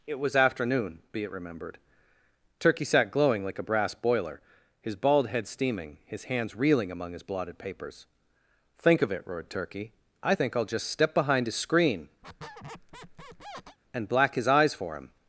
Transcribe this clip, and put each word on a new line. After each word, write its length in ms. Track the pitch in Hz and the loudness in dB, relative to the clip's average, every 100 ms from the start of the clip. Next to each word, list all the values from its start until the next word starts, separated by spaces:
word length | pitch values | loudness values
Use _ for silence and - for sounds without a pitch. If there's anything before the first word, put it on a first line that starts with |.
| - | -8
It 120 | 139 | -4
was 160 | 139 | 2
afternoon, 640 | 135 131 - 120 131 98 80 _ | 6 4 4 0 2 0 -8 _
be 120 | 113 | -6
it 80 | 104 | -4
remembered. 460 | 92 87 82 85 - _ _ _ _ _ _ _ _ | -6 -10 -10 -10 -12 _ _ _ _ _ _ _ _
Turkey 260 | 165 160 | 2 2
sat 260 | 147 143 107 | 2 2 2
glowing 340 | 139 147 110 | 2 2 2
like 140 | 95 - | -2 -6
a 40 | |
brass 300 | 95 110 101 | -2 0 0
boiler, 480 | - 117 117 82 71 _ _ _ _ | -2 0 0 -2 -10 _ _ _ _
his 140 | 117 | -10
bald 320 | 101 135 143 117 | 0 4 4 2
head 200 | 120 104 | -4 -6
steaming, 500 | - 131 101 78 76 | -4 -2 -2 -8 -16
his 200 | _ 107 | _ -12
hands 300 | - 127 110 | -6 -4 -4
reeling 360 | 101 143 139 92 | 0 2 2 0
among 220 | 87 87 | -6 -8
his 100 | 85 | -10
blotted 360 | - 95 87 82 | -6 -6 -6 -8
papers. 480 | 98 - 71 - - _ _ _ _ _ _ _ | -10 -10 -12 -14 -20 _ _ _ _ _ _ _
"Think 240 | 170 165 | 4 4
of 80 | 117 | 2
it?" 100 | 95 - | -2 -6
roared 240 | 85 82 | -10 -6
Turkey; 420 | 98 90 98 110 _ _ _ | -8 -6 -8 -12 _ _ _
"I 100 | - | -2
think 240 | 190 127 | 0 0
I'll 100 | 123 | 0
just 260 | 107 110 - | -2 -4 -6
step 240 | - 156 | 0 2
behind 340 | - 143 131 117 | 2 2 2 2
his 80 | - | -4
screen, 540 | - 165 165 92 73 _ - - - 855 - - - 508 - - 539 - 831 659 - - _ | 2 4 4 0 -8 _ -20 -16 -16 -14 -16 -16 -18 -20 -18 -18 -20 -16 -14 -14 -16 -20 _
and 160 | 123 104 | -8 0
black 240 | 123 135 | 2 2
his 140 | - 117 | 2 2
eyes 260 | 143 151 | 4 4
for 240 | - 87 73 | 0 -8 -8
him!" 160 | 65 _ | -14 _